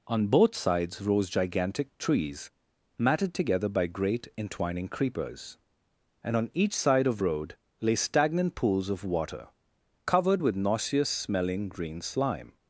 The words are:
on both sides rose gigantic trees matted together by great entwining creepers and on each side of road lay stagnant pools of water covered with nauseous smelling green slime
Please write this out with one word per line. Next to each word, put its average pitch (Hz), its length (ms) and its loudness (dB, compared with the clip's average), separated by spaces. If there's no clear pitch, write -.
on 110 200 2
both 180 280 6
sides 87 460 0
rose 101 280 2
gigantic 92 680 -2
trees 78 540 -2
matted 160 360 0
together 104 360 0
by 95 180 2
great 95 400 -2
entwining 90 500 -4
creepers - 720 -6
and 117 120 -4
on 113 180 -2
each 202 200 0
side 131 340 4
of 107 160 0
road 80 340 -2
lay 113 140 2
stagnant 156 600 0
pools 98 340 0
of 101 160 -4
water 80 420 -4
covered 185 380 2
with 120 140 2
nauseous 110 540 0
smelling 92 600 -2
green 85 340 -6
slime 87 520 -4